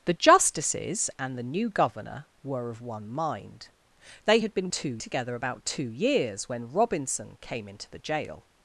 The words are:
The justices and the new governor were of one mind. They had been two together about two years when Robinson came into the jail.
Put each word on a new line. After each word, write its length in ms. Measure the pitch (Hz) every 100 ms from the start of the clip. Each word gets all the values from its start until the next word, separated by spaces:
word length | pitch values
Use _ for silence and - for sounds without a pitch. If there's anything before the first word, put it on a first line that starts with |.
The 100 | -
justices 960 | 175 311 370 - - - - 110 196 - -
and 180 | 131 127
the 60 |
new 260 | 120 165 233
governor 560 | 180 143 107 110 117 - _
were 300 | 139 131 120
of 100 | 113
one 300 | 120 107 104
mind. 580 | 135 160 110 101 101 - _ _ _ - -
They 140 | - 220
had 160 | 220
been 160 | - 190
two 260 | - 156 113
together 380 | - 143 123
about 300 | 120 127 110
two 260 | - - 123
years 560 | 113 233 262 127 98 -
when 240 | 120 117
Robinson 680 | 160 233 170 131 - 107 98
came 260 | - 127 101
into 220 | 101 -
the 80 | -
jail. 460 | - 151 - 78 _ _